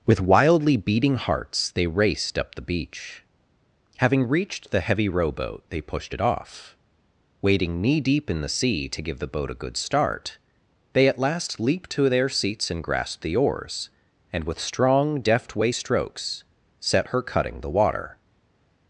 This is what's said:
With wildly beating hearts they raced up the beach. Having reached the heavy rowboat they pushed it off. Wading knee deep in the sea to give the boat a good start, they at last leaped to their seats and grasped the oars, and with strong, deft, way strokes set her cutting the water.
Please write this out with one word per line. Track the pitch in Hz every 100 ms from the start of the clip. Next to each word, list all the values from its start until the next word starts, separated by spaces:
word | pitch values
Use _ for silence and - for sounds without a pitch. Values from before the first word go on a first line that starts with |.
With | - 101
wildly | 90 95 143 170 147 127
beating | 98 110 139
hearts | 127 - 69 - - -
they | - 87
raced | 82 104 76 - -
up | -
the | -
beach. | 64 87 69 - - - _ _ _ _ _ _ _ -
Having | 127 135 117
reached | 156 196 - -
the | 95
heavy | 85 104 104
rowboat | 87 80 69 58 53 _
they | 80
pushed | - - -
it | -
off. | 113 95 - - - _ _ _ _ _ _ _
Wading | 98 98 87 85
knee | 107 156
deep | 127 143 -
in | 82
the | 71
sea | - 127 85 67
to | -
give | 78 65
the | 71
boat | 76 67
a |
good | 62 67 -
start, | - 139 110 55 - - _ _ _ _ _
they | 131 135
at | 123
last | 131 170 - -
leaped | 117 180 -
to | - 135
their | 127 131
seats | - 101 107 -
and | 85
grasped | 73 67 64 -
the | 82 95
oars, | 135 - - - - _ _ _ _
and | 87
with | 80 82
strong, | - - 127 135 151 147
deft, | 110 117 -
way | 104 110
strokes | - - 123 65 - - - _ _ _ _
set | - 95
her | - 127
cutting | - - 65 60
the | 69
water. | 87 101 - - - _ _ _ _ _ _